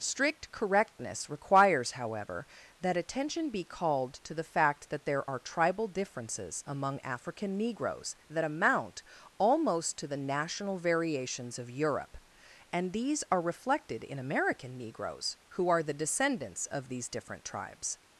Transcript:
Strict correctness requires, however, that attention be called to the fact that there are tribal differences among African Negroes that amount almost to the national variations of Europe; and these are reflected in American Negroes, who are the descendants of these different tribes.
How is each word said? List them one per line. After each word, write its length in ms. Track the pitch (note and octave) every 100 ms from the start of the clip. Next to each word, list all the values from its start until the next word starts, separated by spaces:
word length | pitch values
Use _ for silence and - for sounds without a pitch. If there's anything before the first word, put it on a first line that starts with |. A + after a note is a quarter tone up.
Strict 500 | - - C#4 D#4 -
correctness 760 | - G3+ G3 A3+ - A2 F#2 -
requires, 600 | D3 - F#3+ G3 D3 A#2+
however, 560 | C3+ A#2 A2 G#2 F2 - - - -
that 180 | F#3 F3
attention 540 | E3+ B3+ D4 E4+ D#4+
be 120 | G#3+
called 520 | D#3+ - E3+ C#3 B2+
to 180 | - -
the 100 | D#3
fact 460 | D#3+ F#3 D3+ C#3+ -
that 160 | D3+
there 260 | - C#3 -
are 120 | C3
tribal 480 | - - E3 F#3+ A3
differences 760 | F3 G3 - A2+ - F2+ - -
among 320 | C#3+ C#3 C#3
African 580 | C3 B2 - - G3+ G3
Negroes 580 | A3+ G#3 A#2 D2+ - - -
that 160 | D#3
amount 600 | D#3+ D3+ G#3+ A#3+ G#2+ - - - - -
almost 600 | G#3 D4+ C#4+ E3+ E3 -
to 80 | D3+
the 100 | C#3+
national 580 | C#3 C#3 E3 - G3+ F#3+
variations 840 | E3+ E3 E3 C#3+ B2+ - A#2+ A#2
of 120 | B2
Europe; 480 | B2 D3+ A#2 C#2+ - - - - - -
and 180 | F3 F#3
these 320 | G3+ C4 D4+ -
are 80 | F#3
reflected 640 | E3+ E3+ B3+ D4 - A#2
in 160 | D3+ C#3
American 560 | B2+ G#3+ F#4+ - B2+ B2+
Negroes, 600 | A2+ A2+ F#2+ C#2+ - - - -
who 140 | F3+
are 120 | E3+
the 120 | D3+
descendants 720 | C#3+ D#3 - C4+ A#3 A2+ F2 -
of 240 | C#3 C3
these 180 | B2+ -
different 380 | A#2 - G2+ -
tribes. 520 | G#2 G2 - - - -